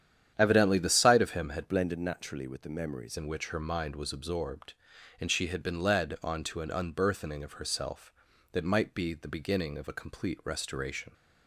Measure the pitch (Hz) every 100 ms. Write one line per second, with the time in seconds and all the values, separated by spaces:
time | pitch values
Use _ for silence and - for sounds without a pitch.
0 | _ _ _ - 107 110 101 95 90 -
1 | 123 120 101 87 78 76 - 95 90 85
2 | 90 - - 71 65 67 76 78 80 65
3 | 60 - 76 78 - 80 78 87 78 71
4 | 73 71 73 85 71 67 - - _ -
5 | - - 87 - 90 87 90 87 95 101
6 | 78 - 82 80 78 82 78 90 87 76
7 | 98 98 80 73 73 - 76 - 65 -
8 | - _ _ _ _ 92 82 107 - -
9 | 85 80 76 82 - 98 78 73 73 -
10 | - - 95 - - 76 - 69 67 -
11 | - _ _ _